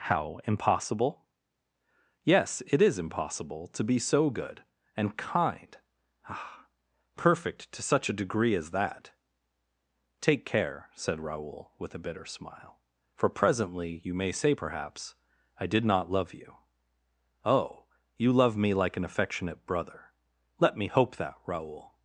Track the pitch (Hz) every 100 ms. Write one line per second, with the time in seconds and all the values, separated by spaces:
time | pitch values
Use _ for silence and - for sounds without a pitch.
0 | - 82 76 85 - 104 - 95 - 107
1 | 127 - _ _ _ _ _ _ _ _
2 | _ _ - 180 - - - 143 208 98
3 | 82 85 76 - 76 78 87 - 110 127
4 | - 143 156 101 69 - _ _ _ -
5 | 104 - - 175 160 - - - _ _
6 | _ _ - - - - _ _ _ _
7 | _ - 170 170 - - - - - 139
8 | - 101 95 107 117 95 78 95 98 -
9 | - _ _ _ _ _ _ _ _ _
10 | _ _ - 139 - 110 80 73 - -
11 | - 80 78 78 76 - - _ 82 87
12 | 87 80 80 - 82 - - _ _ _
13 | _ _ 110 - 135 123 95 90 85 85
14 | 90 90 95 87 - - 80 78 73 -
15 | - _ _ _ _ - 92 107 113 95
16 | 82 95 87 - - - _ _ _ _
17 | _ _ _ _ 107 127 82 - _ _
18 | _ _ 120 127 123 104 104 95 92 -
19 | 87 - 95 - 90 78 - 90 80 -
20 | - _ _ _ _ _ 170 110 98 -
21 | 123 - 73 - - 85 78 76 - _